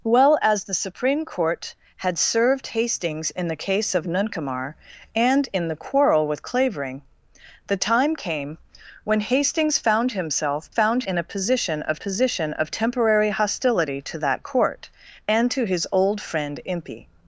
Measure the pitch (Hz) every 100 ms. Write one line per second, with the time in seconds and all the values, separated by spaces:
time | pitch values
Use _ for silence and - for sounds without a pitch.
0 | 226 240 277 302 214 214 - 185 190 -
1 | 254 294 311 - 160 170 - - _ -
2 | 185 175 - 226 240 269 - 226 233 -
3 | 170 156 160 - 175 160 - 196 214 175
4 | 160 180 214 185 139 127 131 - - -
5 | - 226 247 277 269 185 165 156 - 269
6 | 277 156 151 147 - 247 262 165 135 135
7 | - _ _ - - - - 196 - 233
8 | 294 320 180 156 139 160 - - - -
9 | - 214 208 269 285 - 311 - 233 214
10 | 247 208 165 - 151 147 - - 214 247
11 | 220 175 170 196 190 254 - 151 - -
12 | 202 190 - - 156 - 156 - 233 254
13 | 226 214 214 196 208 - 254 214 147 139
14 | - 160 143 127 - 262 165 - - _
15 | - - - 220 240 269 214 180 - 190
16 | 190 208 - 160 147 147 160 175 156 117
17 | - _